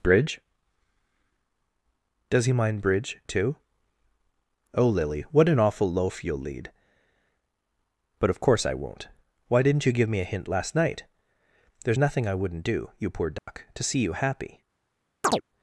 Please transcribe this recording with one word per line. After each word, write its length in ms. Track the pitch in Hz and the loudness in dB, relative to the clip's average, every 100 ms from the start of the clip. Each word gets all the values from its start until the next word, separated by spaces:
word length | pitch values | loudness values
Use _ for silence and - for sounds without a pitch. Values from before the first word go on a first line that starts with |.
"Bridge? 380 | 90 95 156 - _ _ _ _ _ _ _ _ _ _ _ _ _ _ _ _ _ _ _ | 6 4 4 -8 _ _ _ _ _ _ _ _ _ _ _ _ _ _ _ _ _ _ _
Does 140 | 127 | 0
he 80 | 120 | 2
mind 280 | 123 110 107 | 2 0 0
bridge, 380 | 98 95 - - - | 2 2 -2 -14 -6
too? 300 | 98 110 156 _ _ _ _ _ _ _ _ _ _ _ | -2 -2 -4 _ _ _ _ _ _ _ _ _ _ _
Oh, 160 | - 123 | 0 2
Lily, 320 | 95 76 76 - | 2 -2 -4 2
what 160 | 143 165 | 4 4
an 120 | 139 | 4
awful 320 | 107 - 98 | 2 2 -2
loaf 320 | 90 92 - | 0 -2 -4
you'll 160 | 82 71 | -6 -6
lead! 320 | 71 64 - _ _ _ _ _ _ _ _ _ _ _ _ _ _ _ | -6 -10 -14 _ _ _ _ _ _ _ _ _ _ _ _ _ _ _
But 140 | 104 | 0
of 80 | 90 | 2
course 260 | - 113 | 2 2
I 80 | 69 | 0
won't, 360 | 67 65 50 - _ _ _ _ | -4 -8 -12 -20 _ _ _ _
why 140 | 120 | 2
didn't 240 | 135 143 | 2 2
you 60 | 139 | 2
give 180 | 120 110 | 2 0
me 120 | 104 | 0
a 100 | 90 | -4
hint 160 | 98 - | -6 -4
last 260 | 92 - | -4 -2
night? 300 | 151 165 - - _ _ _ _ _ _ _ | -2 -2 -4 -16 _ _ _ _ _ _ _
There's 160 | - 117 | -2 0
nothing 320 | 139 - 110 | 0 0 -2
I 60 | |
wouldn't 280 | 95 95 82 | -2 -4 -4
do, 300 | 85 95 55 _ | -4 -4 -6 _
you 120 | 98 | -8
poor 180 | - 82 | -4 -4
duck, 360 | 73 - - - | -6 -14 -20 -20
to 80 | - | -8
see 160 | 131 139 | -4 -2
you 140 | 98 | -2
happy!" 500 | 80 135 131 - - _ _ _ _ _ _ - 320 _ _ | -2 -4 -4 -12 -16 _ _ _ _ _ _ -2 -2 _ _